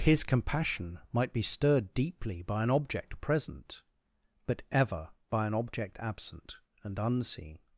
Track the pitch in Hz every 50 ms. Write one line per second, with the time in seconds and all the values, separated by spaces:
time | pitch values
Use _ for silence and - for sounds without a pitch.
0 | - 156 156 147 - - 131 123 - - - 156 160 - - - 92 85 87 -
1 | - _ - 120 127 127 - 120 104 - - - 143 147 147 135 107 90 _ -
2 | 135 170 - _ - 110 92 85 87 - 104 107 110 117 131 147 143 - - 95
3 | - _ - - - - 151 156 - - - 65 - - - - _ _ _ _
4 | _ _ _ _ _ _ _ _ _ - 123 - - _ - 135 135 110 90 80
5 | 78 - - _ _ _ - 110 110 107 107 110 120 120 - - 110 92 _ -
6 | 113 110 - - - - - - _ - - - _ _ _ _ - 104 98 107
7 | 104 117 123 123 117 - - - 80 78 78 - _ _ _